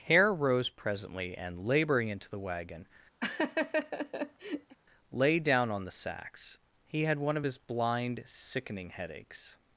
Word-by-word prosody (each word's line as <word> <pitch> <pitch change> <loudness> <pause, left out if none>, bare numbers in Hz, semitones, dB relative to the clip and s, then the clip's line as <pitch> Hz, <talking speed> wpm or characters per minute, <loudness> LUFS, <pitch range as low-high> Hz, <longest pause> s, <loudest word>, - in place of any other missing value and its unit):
Hare 190 +6 +9
rose 125 -7 +3
presently 95 -3 -5
and, 90 +3 -7
laboring 140 -4 +5
into 100 -2 -6
the 105 - -8
wagon, 85 -2 -7 2.3
lay 145 +7 +5
down 125 -7 +5
on 100 -2 -3
the 90 - -9
sacks. 85 - -3 0.3
He 155 0 0
had 155 -2 +3
one 150 +1 +1
of 145 - -2
his 135 -2 -1
blind, 120 -1 -1
sickening 105 -9 -3
headaches. - - -9
120 Hz, 130 wpm, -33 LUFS, 95-145 Hz, 2.3 s, Hare